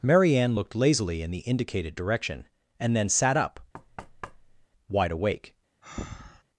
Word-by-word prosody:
Marianne 135 -6 +5
looked 105 +1 -4
lazily 110 - +2
in 80 - -7
the 90 0 -8
indicated 115 -10 -3
direction 110 +7 -4 0.3
and 115 0 0
then 105 -3 0
sat - - +4
up, - - -1 1.3
wide - - 0
awake. 80 -1 -4
110 Hz, 120 wpm, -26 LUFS, 90-125 Hz, 1.3 s, Marianne